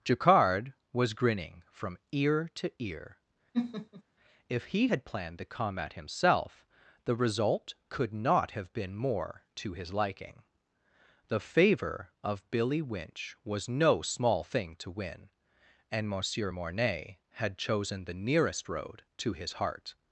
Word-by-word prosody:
Jacquard 100 +9 +7 0.2
was 125 -2 +3
grinning 100 -7 0
from 95 -5 -8
ear 150 +3 +3
to 180 - -3
ear. - - -8 1.3
If 120 -1 -2
he 225 +7 +3
had 135 - +1
planned 85 -6 -7
the 95 - -9
combat 95 -9 -4
himself, - - +2 0.4
the 125 - +2
result 115 -3 +1
could 110 - -2
not 130 +12 +3
have 100 -5 -8
been 100 -3 -5
more 135 +5 -2
to - - -6
his 95 0 -9
liking. 100 -2 -3 0.9
The - - +1
favor - - +4
of 105 0 -4
Billy 125 +7 +2
Winch 105 - -7
was 105 +1 -4
no 140 +7 +5
small 120 -3 +2
thing 95 -11 -3
to - - -8
win, - - -8 0.6
and 110 -1 -1
Monsieur 100 +1 -1
Mornay 90 +2 -2
had 105 -5 -3
chosen 100 -5 -1
the 85 - -7
nearest 130 - +2
road - - -7
to - - -1
his - - -6
heart. - - -4
110 Hz, 135 wpm, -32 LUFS, 95-125 Hz, 1.3 s, Jacquard